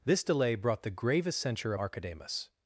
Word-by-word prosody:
This 185 Hz, +6 st, +4 dB
delay 130 Hz, -9 st, +3 dB
brought 110 Hz, 0 st, 0 dB
the -, -, -4 dB
gravest 150 Hz, -, +1 dB
censure 110 Hz, -4 st, -1 dB
Archidamus. 90 Hz, -6 st, -5 dB
115 Hz, 160 wpm, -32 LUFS, 100-145 Hz, -, This